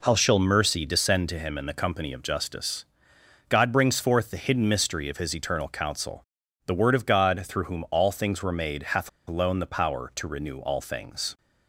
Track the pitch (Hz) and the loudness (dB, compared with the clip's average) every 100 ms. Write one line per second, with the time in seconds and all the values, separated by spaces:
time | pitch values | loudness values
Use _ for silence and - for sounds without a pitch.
0 | - 110 - 101 95 101 107 87 76 87 | 4 4 6 4 6 4 4 0 -2 0
1 | - 95 87 82 78 73 71 71 92 85 | 2 2 0 -4 -6 -6 -8 -4 -4 -4
2 | 76 64 62 73 - - - - - _ | -8 -8 -6 -4 -6 -8 -8 -8 -12 _
3 | _ _ _ _ _ 110 120 127 131 - | _ _ _ _ _ 4 6 4 4 2
4 | 127 120 - 90 - 127 107 104 - 82 | 2 2 2 -6 0 2 2 2 0 -2
5 | 71 71 82 80 - 82 71 - 76 73 | -6 -4 -4 -4 -4 -4 -4 -4 -4 -4
6 | - - _ _ _ _ - 92 113 127 | -8 -10 _ _ _ _ -4 2 4 4
7 | 110 101 95 92 92 98 85 87 82 80 | 4 4 4 2 -4 -4 -4 -6 -2 2
8 | 98 - 104 95 95 85 78 73 71 95 | 2 2 -2 -2 -2 -2 -2 -4 -2 -4
9 | - _ - 85 90 92 85 - 80 65 | -4 _ -6 0 2 0 -2 -2 -2 -2
10 | 62 - 80 71 76 65 - 67 - - | -8 -8 -6 -6 -6 -6 -4 -4 -4 -10
11 | - - - - _ _ | -8 -8 -8 -8 _ _